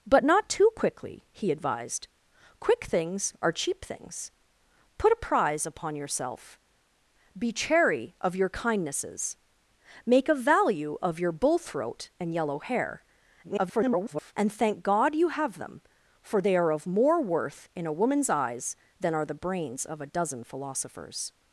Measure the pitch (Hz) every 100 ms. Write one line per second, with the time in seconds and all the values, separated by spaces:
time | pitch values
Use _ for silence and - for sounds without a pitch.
0 | - 254 269 381 - - 427 - 185 -
1 | 101 - _ - 202 143 139 117 120 -
2 | - _ _ _ - _ - 466 - 190
3 | 165 196 - - - 165 - - - -
4 | 175 - - _ _ _ _ _ _ -
5 | 427 453 - 277 160 151 160 - 160 147
6 | 143 - 123 113 - - _ _ _ _
7 | _ _ _ 190 233 220 - 320 285 143
8 | 110 _ 185 185 190 - 233 214 156 -
9 | 87 - - - _ _ _ _ _ -
10 | - 254 262 294 240 339 381 175 151 -
11 | 180 165 175 160 277 339 - 147 117 -
12 | - _ 170 165 151 143 - 240 73 -
13 | _ _ _ _ - 196 185 226 254 190
14 | 214 147 - - 208 - 220 196 196 202
15 | 285 302 339 285 302 - - - _ _
16 | _ _ - 208 190 180 165 156 180 190
17 | 277 339 226 165 123 - - - 165 151
18 | 240 285 277 151 123 120 - - _ _
19 | 175 156 151 147 175 190 147 131 - 156
20 | 139 175 165 127 113 135 139 135 123 -
21 | 73 - - _ _